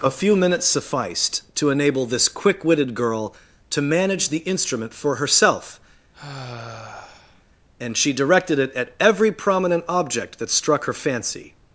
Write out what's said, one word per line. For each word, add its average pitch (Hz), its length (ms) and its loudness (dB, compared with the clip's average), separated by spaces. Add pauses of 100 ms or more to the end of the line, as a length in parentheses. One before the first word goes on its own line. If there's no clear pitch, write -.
A 135 60 2
few 196 260 2
minutes 180 300 2
sufficed - 760 -2 (100)
to 147 160 0
enable 139 380 2
this 113 200 0
quick - 380 0
witted 147 300 2
girl 113 400 -2 (340)
to 147 140 -2
manage 180 460 0
the 156 100 -2
instrument 156 560 -4
for 143 220 -2
herself, 139 640 2 (2000)
and 117 160 -6
she 147 160 2
directed 147 460 2
it 131 180 0
at 123 240 -6
every 214 300 6
prominent 180 580 0
object 139 520 -2
that 110 100 -6
struck - 360 2
her 123 80 -2
fancy. 127 600 -6 (180)